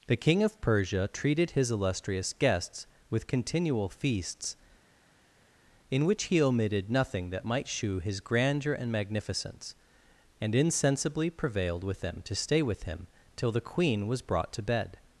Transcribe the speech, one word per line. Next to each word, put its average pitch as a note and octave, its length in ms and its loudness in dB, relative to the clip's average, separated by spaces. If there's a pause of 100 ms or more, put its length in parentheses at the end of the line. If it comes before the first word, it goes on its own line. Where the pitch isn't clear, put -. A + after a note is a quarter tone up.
The B2 100 4
king F3 260 4
of G#3+ 180 0
Persia G2+ 520 2
treated D3+ 380 0
his B2+ 200 2
illustrious F#2+ 640 -2
guests - 540 0 (220)
with - 180 -2
continual C3 600 0
feasts; - 680 -4 (1300)
in C3+ 160 2
which G#3 180 2
he E3+ 180 4
omitted G#2+ 480 2
nothing A2 400 0
that F#2 160 -6
might A#2+ 240 -2
shew G2 320 -2
his G2 200 -4
grandeur C#3 540 0
and B2 180 -4
magnificence, G#2 840 -4 (680)
and A2 140 0
insensibly D3+ 760 2
prevailed F#2 540 -2
with F#2+ 180 -4
them F2+ 240 -6
to - 100 -6
stay D#3 280 2
with A2+ 220 -2
him F2 220 -8 (300)
till A#2+ 160 0
the A2+ 80 2
queen A2+ 460 0
was B2 160 -2
brought - 320 -2
to A2 100 -8
bed. G2+ 360 -2 (220)